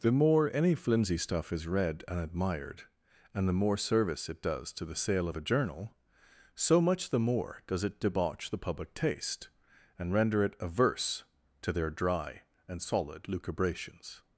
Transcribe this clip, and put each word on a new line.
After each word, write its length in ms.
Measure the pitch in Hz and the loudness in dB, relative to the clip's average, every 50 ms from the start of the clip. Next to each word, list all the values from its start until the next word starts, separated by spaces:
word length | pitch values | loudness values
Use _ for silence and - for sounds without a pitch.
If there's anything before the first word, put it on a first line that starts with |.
The 100 | - 117 | 4 4
more 400 | 123 139 147 156 160 156 156 - | 4 6 6 6 6 4 4 2
any 220 | - 117 165 180 165 | 0 2 4 4 2
flimsy 440 | 135 - 120 117 113 110 95 87 | 2 2 2 4 4 4 2 0
stuff 360 | 85 - - 92 82 78 - 87 | -2 0 0 -2 -2 0 -2 -4
is 140 | 80 80 | -4 -2
read 360 | 82 90 98 95 82 78 82 - | 0 0 2 2 0 -2 -4 -6
and 120 | - 90 87 | -4 -4 -4
admired, 680 | 82 80 85 87 92 95 87 76 71 71 - - - _ _ _ _ _ _ - _ _ - | -4 -4 -2 -2 -2 -2 -2 -4 -6 -10 -12 -14 -18 _ _ _ _ _ _ -20 _ _ -2
and 120 | 98 95 | 0 2
the 120 | 92 90 92 | 2 4 4
more 180 | 101 104 101 | 4 2 2
service 520 | 101 - - 113 113 110 90 76 - - - | 0 0 2 4 4 4 2 -2 -4 -6 -10
it 120 | 80 - | -10 -4
does 320 | - 87 76 65 - - - | -4 -4 -4 -4 -6 -10 -10
to 120 | - 87 | -10 -10
the 100 | 80 82 | -8 -6
sale 340 | - - - 98 92 87 | -4 -2 0 0 0 0
of 80 | 85 80 | -2 -4
a 60 | 82 | -6
journal, 520 | 73 - 120 143 135 92 69 78 104 113 _ _ _ _ _ _ _ _ - - - _ _ | -2 0 0 0 0 -2 -6 -8 -12 -12 _ _ _ _ _ _ _ _ -20 -20 -20 _ _
so 240 | - - - 165 175 | -6 2 4 4 6
much 300 | 170 175 185 180 - - | 6 4 2 0 -2 -2
the 100 | - 117 | 0 0
more 440 | 113 117 123 113 - - - - _ | 2 2 0 -2 -2 -4 -8 -14 _
does 160 | - 95 87 98 | -4 -2 0 0
it 160 | 101 - _ | -2 -2 _
debauch 500 | - 101 90 95 87 80 73 - - - | -2 0 2 2 0 0 0 -6 -8 -8
the 140 | - 92 - | -8 -6 -4
public 300 | 92 82 - 82 - _ | -6 -6 -6 -8 -10 _
taste, 560 | - 165 151 95 - - - - - - - _ _ _ _ _ - - _ _ | -2 -2 -2 -2 -2 -6 -10 -10 -10 -12 -20 _ _ _ _ _ -20 -20 _ _
and 160 | - 87 87 92 | -8 -4 0 2
render 280 | 107 110 110 107 104 | 2 2 4 4 2
it 140 | 101 98 - _ | 2 2 0 _
averse 640 | - 87 82 104 127 - - - - - - - - _ _ _ _ _ _ _ - | -8 -6 2 4 4 4 4 -2 -6 -6 -6 -8 -12 _ _ _ _ _ _ _ -6
to 100 | - 82 | -2 -2
their 160 | 87 80 78 | 0 -2 -2
dry 540 | 76 - 90 90 90 82 76 73 65 - _ _ _ _ _ | -2 0 0 0 0 0 -4 -8 -12 -16 _ _ _ _ _
and 160 | - 92 85 | -12 -10 -10
solid 420 | - - - 101 78 73 80 80 - | -6 -2 -2 -2 -2 -4 -10 -12 -6
lucubrations. 1000 | - 95 85 - - 85 - 92 90 87 - - - - - - - - - _ _ _ | -6 -6 -4 -4 -6 -2 0 0 0 0 -4 -10 -14 -14 -18 -20 -20 -20 -20 _ _ _